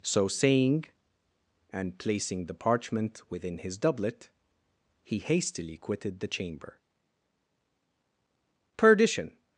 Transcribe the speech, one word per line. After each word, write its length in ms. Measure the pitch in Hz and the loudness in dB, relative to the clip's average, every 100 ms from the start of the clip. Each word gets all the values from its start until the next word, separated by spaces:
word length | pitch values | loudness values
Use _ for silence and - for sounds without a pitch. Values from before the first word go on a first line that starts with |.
So 260 | - 107 98 | 0 2 2
saying, 580 | - 139 135 131 151 - _ _ _ _ _ _ _ _ | 2 4 4 4 2 -2 _ _ _ _ _ _ _ _
and 260 | 95 92 90 | -6 -6 -4
placing 480 | - 104 - 95 82 | -2 -2 -2 -6 -6
the 80 | |
parchment 680 | 82 113 120 - 110 110 - - | -2 2 2 0 -4 -4 -6 -12
within 300 | 87 92 85 | -8 -8 -8
his 180 | 92 95 | -8 0
doublet, 520 | 160 123 104 - - _ _ _ _ _ _ _ | 0 2 -4 -4 -20 _ _ _ _ _ _ _
he 160 | - 107 | -6 -6
hastily 580 | - 170 - - 82 80 | 0 0 0 -8 -10 -10
quitted 440 | - 101 104 95 | -6 -6 -6 -8
the 80 | 104 | -8
chamber. 500 | - 90 76 - _ _ _ _ _ _ _ _ _ _ _ _ _ _ _ _ _ _ _ _ - | -6 -8 -10 -16 _ _ _ _ _ _ _ _ _ _ _ _ _ _ _ _ _ _ _ _ 4
"Perdition! 560 | 220 208 226 - 80 _ _ | 6 8 4 2 -8 _ _